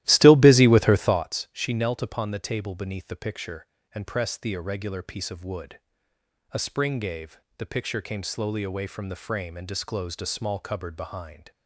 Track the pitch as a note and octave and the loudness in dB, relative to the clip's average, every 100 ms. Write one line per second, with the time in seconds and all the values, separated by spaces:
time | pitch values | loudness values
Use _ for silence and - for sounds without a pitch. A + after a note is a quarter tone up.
0 | - - D3 D3+ C#3 B2+ B2+ A2+ - G#2 | 0 8 10 12 10 10 8 8 6 4
1 | - F#2 D#2+ - - - - A2+ A#2 B2 | 2 -2 -4 -12 -12 -10 -6 -4 -4 -4
2 | A#2 - G#2 G2+ - A2 G2+ F#2 F#2+ F#2+ | -8 -6 -6 -8 -6 -6 -6 -8 -8 -8
3 | - F2+ A2 - - D#2+ - _ _ G#2+ | -10 -10 -8 -8 -12 -14 -18 _ _ -12
4 | G2+ B2 A#2 - A2+ F#2 F2 G2+ G2+ F#2+ | -6 -4 -4 -6 -6 -6 -6 -8 -6 -8
5 | - G#2 - F2 F2+ F#2 C#2+ - _ _ | -10 -12 -10 -10 -10 -10 -12 -20 _ _
6 | _ _ _ _ _ - - - C#3+ C3+ | _ _ _ _ _ -8 -6 -4 -4 -4
7 | G2+ E2 D#2+ _ _ _ G#2+ B2+ - A2+ | -6 -8 -14 _ _ _ -8 -8 -6 -8
8 | - G#2 - - G#2+ G#2+ G2 G2 G2 - | -8 -10 -8 -6 -4 -4 -6 -6 -8 -8
9 | G2 F2+ - G#2+ F2 E2+ F2+ G2 - G#2+ | -10 -10 -8 -8 -8 -12 -10 -10 -6 -8
10 | F2+ - F2+ - G#2+ G2+ - G2+ F2 D#2+ | -8 -8 -10 -6 -6 -6 -8 -8 -8 -12
11 | F2 F#2+ D#2+ D2+ - _ | -12 -12 -14 -20 -20 _